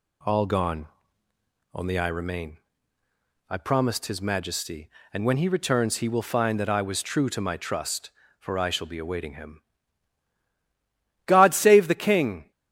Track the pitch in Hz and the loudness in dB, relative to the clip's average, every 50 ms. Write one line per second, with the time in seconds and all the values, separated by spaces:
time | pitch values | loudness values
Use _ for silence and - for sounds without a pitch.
0 | _ _ _ _ - 107 104 107 104 95 101 95 90 87 82 78 76 73 _ _ | _ _ _ _ -2 2 2 2 2 2 2 0 2 0 -2 -6 -8 -14 _ _
1 | _ _ _ _ _ _ _ _ _ _ _ _ _ _ - - 90 92 92 90 | _ _ _ _ _ _ _ _ _ _ _ _ _ _ -10 -6 -4 -2 -2 -2
2 | 87 85 82 85 87 90 90 87 82 80 78 _ _ _ _ _ _ _ _ _ | -2 -2 -4 -4 -6 -6 -6 -6 -8 -10 -14 _ _ _ _ _ _ _ _ _
3 | _ _ _ _ _ _ _ _ _ _ - 95 _ - 135 131 131 120 107 - | _ _ _ _ _ _ _ _ _ _ -10 -8 _ 0 0 0 2 0 -2 -4
4 | - - 104 92 98 104 101 95 90 90 85 - - - 85 76 82 _ _ - | -6 -8 -8 -6 -4 -4 -4 -4 -4 -6 -8 -8 -8 -10 -12 -14 -14 _ _ -20
5 | - _ - 101 104 123 131 139 170 190 185 175 - - 135 123 117 110 - - | -20 _ -8 -2 0 0 0 0 0 0 -2 -2 0 0 2 2 2 0 0 -2
6 | 120 117 117 117 107 - - 120 113 113 110 104 104 104 104 104 101 98 98 - | -4 -2 -2 -2 -4 -2 0 0 2 2 0 0 0 0 0 -2 -2 -2 -4 -6
7 | - - - 156 143 120 - 113 98 95 85 82 - - 104 82 76 - - - | -6 -2 -2 0 0 0 -2 -4 -4 -4 -6 -6 -6 -4 -4 -4 -4 -6 -8 -8
8 | - - _ _ _ _ _ _ - - 95 95 90 90 85 - 90 78 85 82 | -10 -16 _ _ _ _ _ _ -8 -6 -4 -2 -2 -2 -2 -4 -6 -8 -10 -10
9 | 80 82 90 87 82 76 69 76 78 76 76 76 _ _ _ _ _ _ _ _ | -6 -6 -6 -6 -6 -8 -12 -14 -16 -16 -18 -20 _ _ _ _ _ _ _ _
10 | _ _ _ _ _ _ _ _ _ _ _ _ _ _ _ _ _ _ _ _ | _ _ _ _ _ _ _ _ _ _ _ _ _ _ _ _ _ _ _ _
11 | _ _ _ _ _ - 185 185 190 190 - - - 214 208 208 180 156 170 - | _ _ _ _ _ 4 8 8 8 6 6 4 8 8 8 8 8 4 -2 0
12 | - 208 208 185 147 113 95 85 71 _ _ _ _ _ | 2 2 2 2 2 0 -4 -8 -14 _ _ _ _ _